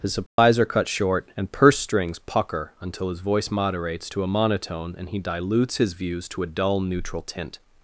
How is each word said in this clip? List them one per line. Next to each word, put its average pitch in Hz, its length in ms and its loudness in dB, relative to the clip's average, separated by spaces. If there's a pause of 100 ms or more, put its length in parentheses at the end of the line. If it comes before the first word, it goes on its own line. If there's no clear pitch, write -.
His 98 140 -4
supplies 117 420 4
are 117 80 4
cut - 220 0
short, 92 400 0 (100)
and 98 140 -4
purse - 260 8
strings 87 400 -2
pucker - 540 -4 (100)
until 92 280 -6
his 87 100 -6
voice 101 320 0
moderates 90 580 -2
to 98 140 -4
a 92 40 -2
monotone 95 720 0
and 92 120 -10
he 101 100 -4
dilutes 92 560 0
his 107 160 2
views 87 380 -6
to 92 140 -6
a 85 40 -4
dull 98 320 0
neutral 90 420 -4
tint. - 380 -10 (240)